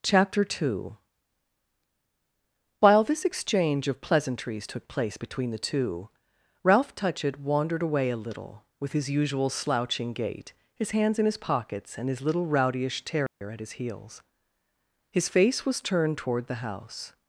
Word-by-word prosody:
CHAPTER 195 0 +5
two 200 - -3 1.8
While 210 +1 +10
this 300 +7 -1
exchange 180 - +1
of 135 - -2
pleasantries 125 - -1
took - - -9
place 115 -6 -3
between 125 +1 -5
the 110 -1 -5
two 110 - -3 0.5
Ralph 205 +9 +5
Touchett 150 -8 -2
wandered 150 +4 0
away 145 -6 +1
a 120 - -3
little, 110 -1 -11 0.2
with 140 -1 -4
his 145 -3 -1
usual 140 -2 +1
slouching 120 -2 -1
gait, - - -6 0.2
his 220 - -3
hands 215 0 +2
in 220 - +3
his 215 0 +2
pockets 110 -5 -4
and 120 +4 -4
his 130 -1 -3
little 160 +5 0
rowdyish 130 -4 0
terrier 135 -10 -4
at 115 0 -12
his 110 - -9
heels. 120 -5 -9 0.9
His 175 -1 +2
face 195 +8 +4
was 265 -2 0
turned 160 -5 0
toward 120 -2 -3
the 125 -1 -6
house 105 -4 -9
140 Hz, 150 wpm, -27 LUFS, 120-180 Hz, 1.8 s, While